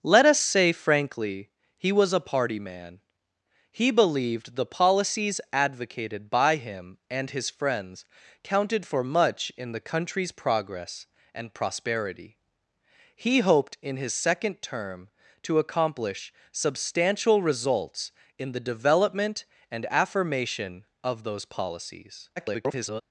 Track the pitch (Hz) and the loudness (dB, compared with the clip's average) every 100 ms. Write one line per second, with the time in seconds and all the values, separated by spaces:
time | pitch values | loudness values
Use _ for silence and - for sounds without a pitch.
0 | 151 214 294 294 - 196 175 165 - 147 | 8 8 8 6 2 4 4 2 2 2
1 | 143 - 107 98 104 _ _ _ 185 202 | 2 -4 -6 -6 -12 _ _ _ 2 4
2 | 196 180 - 135 120 107 98 90 87 92 | 4 2 0 0 0 -2 -8 -12 -14 -18
3 | _ _ _ _ _ _ _ - 247 233 | _ _ _ _ _ _ _ -2 2 6
4 | 196 143 120 113 - 123 123 - 180 196 | 4 4 -2 -4 -6 -6 -6 2 4 4
5 | 196 - 208 190 - 135 143 127 123 - | 0 -2 -4 -4 -4 0 0 -2 -10 -8
6 | 110 104 104 120 143 156 120 98 90 95 | -6 -8 -2 2 2 2 -4 -10 -12 -20
7 | _ 131 135 139 - _ 143 117 92 92 | _ -6 -4 -6 -8 _ -2 -2 -6 -16
8 | - _ - _ - 196 208 220 - 139 | -20 _ -20 _ -2 0 0 -2 -2 -2
9 | 127 160 151 104 - - 123 113 - 160 | 0 2 2 0 -10 -10 -8 -8 -4 -4
10 | 170 196 180 - 139 110 101 92 85 - | -4 -4 -6 -4 0 0 0 -10 -10 -14
11 | - _ _ - 117 - 104 - 120 113 | -18 _ _ -14 -12 -6 -6 -4 -4 -2
12 | 101 90 90 _ _ _ _ _ _ _ | -4 -8 -18 _ _ _ _ _ _ _
13 | _ _ 226 262 190 151 135 - 139 131 | _ _ 2 4 6 6 4 -10 -10 -6
14 | 127 - 170 180 214 170 - 123 101 92 | -6 -2 0 0 -2 -6 -10 -8 -8 -10
15 | 92 _ _ _ - 156 151 170 160 147 | -16 _ _ _ 0 0 2 0 0 0
16 | 107 98 - _ _ - 151 135 - 170 | -4 -4 -14 _ _ -4 -4 -4 -4 0
17 | 175 208 226 214 170 127 127 117 78 - | 0 2 2 4 2 0 0 0 -2 -10
18 | - _ _ - 135 123 120 113 131 165 | -12 _ _ -12 -8 -6 -6 -2 2 4
19 | 202 185 214 208 - _ _ 117 113 143 | 2 0 -4 -6 -14 _ _ -8 -2 0
20 | 185 196 175 135 120 - 95 90 _ _ | 0 -2 -2 -2 -4 -6 -8 -10 _ _
21 | 127 117 110 104 - - 92 85 - 87 | -6 -6 -6 -8 -8 -6 -6 -6 -12 -16
22 | - - - - - 101 139 135 101 107 | -20 -20 -16 -10 -6 -4 -4 -6 -6 -8
23 | _ | _